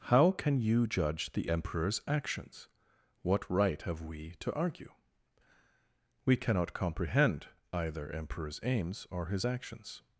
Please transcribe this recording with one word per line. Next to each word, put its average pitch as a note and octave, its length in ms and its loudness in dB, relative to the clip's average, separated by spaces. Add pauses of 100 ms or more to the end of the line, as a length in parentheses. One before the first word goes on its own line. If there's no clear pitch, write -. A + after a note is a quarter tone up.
"How C#3+ 260 6
can C#3+ 280 0
you A2+ 280 4
judge D#2+ 460 0
the - 180 0
Emperor's E2+ 580 0
actions? - 600 -4 (540)
What F#2+ 280 0
right F2+ 320 2
have E2 200 -4
we D#2+ 380 -8
to - 140 -2
argue? D#3+ 400 -4 (1300)
We C3 120 6
cannot F#2+ 360 0
comprehend F2+ 760 0 (260)
either D#2+ 360 -4
Emperor's D#2 520 -6
aims G#2+ 480 -2
or F2+ 160 -4
his F#2+ 200 -2
actions!" - 580 -8 (180)